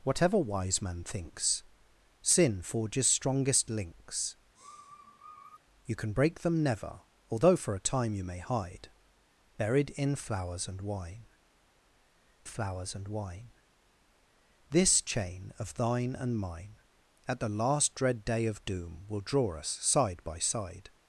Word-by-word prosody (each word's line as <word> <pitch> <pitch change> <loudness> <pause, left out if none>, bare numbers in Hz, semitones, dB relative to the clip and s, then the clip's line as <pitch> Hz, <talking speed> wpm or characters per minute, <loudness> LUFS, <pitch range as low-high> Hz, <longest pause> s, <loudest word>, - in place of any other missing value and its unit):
Whatever 170 +10 +3
wise 100 - 0
man 90 -4 -7
thinks, 85 -3 -1 0.6
Sin 95 -6 +6
forges 110 +6 0
strongest 135 -1 +4
links, 105 -7 -4 1.5
You 115 -4 -4
can 110 -1 -6
break 145 +10 +2
them 170 -2 +1
never, 130 -9 -2 0.3
although 170 +12 +7
for 115 -9 -3
a 95 - 0
time 120 -5 -1
you 95 -2 -6
may 90 0 -9
hide 95 -2 -6 0.7
Buried 140 +6 +1
in 140 0 -1
flowers 90 -6 -5
and 95 -1 -11
wine 100 +1 -9 1.2
flowers 90 -1 -6
and 100 -1 -11
wine; 105 +1 -9 1.2
This 175 +4 +7
chain 95 -1 -5
of 100 -9 -8
thine 125 +2 -1
and 120 -4 -3
mine, 95 +3 -9 0.5
At 125 0 -4
the 115 - -2
last 125 +7 +2
dread 125 -5 0
day 115 -1 0
of 105 -2 -5
doom 85 -3 -8
will 105 -1 -5
draw 105 - 0
us - - -6
side 85 -2 +2
by 85 +1 -10
side. - - -2
110 Hz, 135 wpm, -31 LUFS, 95-130 Hz, 1.5 s, although